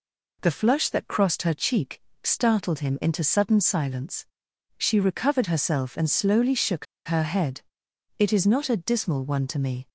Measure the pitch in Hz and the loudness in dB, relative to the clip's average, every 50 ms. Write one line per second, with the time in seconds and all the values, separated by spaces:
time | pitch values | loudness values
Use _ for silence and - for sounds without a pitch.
0 | _ _ _ _ _ _ _ _ - 170 - - - 226 269 302 - - - - | _ _ _ _ _ _ _ _ -2 -2 0 2 2 2 2 2 -2 -2 -2 -4
1 | - _ - - 202 180 - - - 170 156 - - - 262 208 135 _ - _ | -4 _ 0 0 0 0 0 -2 -2 -2 -2 0 -2 0 0 0 -2 _ -8 _
2 | _ - - _ - - - - - 233 220 202 - 185 160 - 143 135 135 - | _ -20 -20 _ -6 -6 -2 0 2 2 2 2 0 -2 -2 -2 0 -2 -2 0
3 | - 165 156 - 156 - - - 208 - 220 208 - - - 165 143 135 127 127 | -2 -2 -2 -2 -4 0 0 0 2 2 2 2 2 2 0 0 -2 -2 -4 -6
4 | 131 - - - - _ _ _ _ _ _ _ _ _ _ _ - - - 208 | -6 -8 -10 -14 -14 _ _ _ _ _ _ _ _ _ _ _ -2 0 2 2
5 | 190 196 - - - 269 277 - 202 175 170 151 - - 160 139 131 131 - - | 2 2 -2 0 -2 0 2 0 0 0 0 -2 0 0 0 0 -2 -4 -2 -2
6 | 160 151 - - - 196 208 226 240 254 269 - - - 185 151 - _ _ _ | -2 0 0 0 2 2 2 4 2 2 0 -2 0 -2 -2 -4 -6 _ _ _
7 | _ - 165 160 156 156 165 196 170 135 131 - _ _ _ _ _ _ _ _ | _ -2 0 0 0 0 0 0 0 0 -2 -8 _ _ _ _ _ _ _ _
8 | _ _ _ - 208 196 220 196 170 202 220 277 294 - 240 180 - - 240 226 | _ _ _ 0 2 2 2 2 4 4 2 2 2 0 -2 -2 0 -2 -2 -2
9 | - - 147 135 131 139 143 139 135 131 - 143 135 131 127 123 127 _ | 0 -2 -2 -2 -2 -2 0 -2 -2 -2 -2 -2 -2 -2 -2 -6 -8 _